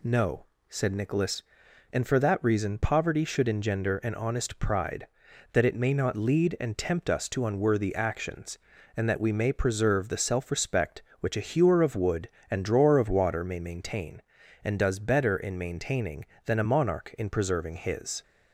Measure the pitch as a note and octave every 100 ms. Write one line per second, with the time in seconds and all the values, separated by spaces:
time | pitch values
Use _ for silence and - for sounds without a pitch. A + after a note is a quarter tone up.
0 | A#2+ A#2+ F#2+ C2 - _ _ - G#2 G2
1 | G2+ G2+ F#2+ - _ _ - - _ B2+
2 | A#2+ C3+ C#3+ F#3+ A#2+ G#2+ G#2 G#2 - D3
3 | E3 D3+ D#3+ - A#2+ G#2+ G#2+ G2 F#2+ F#2+
4 | A#2 - A2+ A#2+ - - - G2+ E2 -
5 | - _ - - - B2 A#2 A2+ B2 C#3
6 | C3 A2 A2 D3+ E3+ - A#2 G#2+ - F3
7 | - E2 - - A#2 G2 G#2+ G#2 G2 -
8 | A2+ - - - - - _ - - -
9 | A2+ - A2 G#2+ B2 C#3 B2+ G#2+ A2 G2
10 | G2+ - - B2 - C#3+ - F#2 E2 -
11 | - - - A2 - E3 F3+ F3 D#3 G#2
12 | F2+ E2 E2+ _ _ F#2+ F#2+ A#2+ D3 D3
13 | A2 F#2+ F2+ E2+ F2+ F2 F2 E2+ - A2+
14 | D#2 F#2+ _ _ - - G#2+ G2+ G2 F#2+
15 | G#2 C#3 B2 F#2+ G2+ F2+ F2 E2+ - C3+
16 | G2 C#2 - - - A2 A2 C#3+ A#2+ D#2+
17 | - - G#2+ A2 F#2+ F2 E2 E2+ - D#2+
18 | - - _ _ _